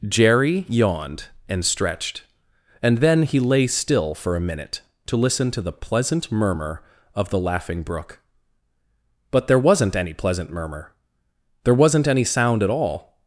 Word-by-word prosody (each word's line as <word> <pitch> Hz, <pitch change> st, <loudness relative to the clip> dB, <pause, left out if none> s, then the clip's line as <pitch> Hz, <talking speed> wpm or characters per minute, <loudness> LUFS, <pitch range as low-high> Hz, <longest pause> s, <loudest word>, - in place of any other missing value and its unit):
Jerry 120 Hz, -, +4 dB
yawned 85 Hz, -11 st, -1 dB, 0.2 s
and 90 Hz, -2 st, -3 dB
stretched, -, -, -2 dB, 0.6 s
and 120 Hz, 0 st, +3 dB
then 160 Hz, 0 st, +5 dB
he 140 Hz, -1 st, +1 dB
lay 130 Hz, +1 st, +3 dB
still 125 Hz, -, 0 dB
for 90 Hz, +2 st, -4 dB
a -, -, -3 dB
minute 80 Hz, -4 st, -7 dB, 0.3 s
to 120 Hz, -, -2 dB
listen 125 Hz, +1 st, +1 dB
to 120 Hz, -2 st, -5 dB
the 85 Hz, -3 st, -6 dB
pleasant 125 Hz, -, -3 dB
murmur 90 Hz, -8 st, -3 dB, 0.3 s
of 100 Hz, -3 st, -3 dB
the 100 Hz, -, -1 dB
Laughing 90 Hz, -1 st, -4 dB
Brook. -, -, -10 dB, 1.1 s
But 130 Hz, -, +1 dB
there 130 Hz, -, +6 dB
wasn't 145 Hz, -, +4 dB
any 90 Hz, -3 st, -3 dB
pleasant 90 Hz, -2 st, -4 dB
murmur. 80 Hz, -3 st, -10 dB, 0.7 s
There 120 Hz, -, +5 dB
wasn't 150 Hz, +2 st, +5 dB
any 130 Hz, -3 st, +3 dB
sound 120 Hz, -3 st, +1 dB
at 95 Hz, -, +1 dB
all. -, -, -4 dB
115 Hz, 155 wpm, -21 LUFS, 90-130 Hz, 1.1 s, there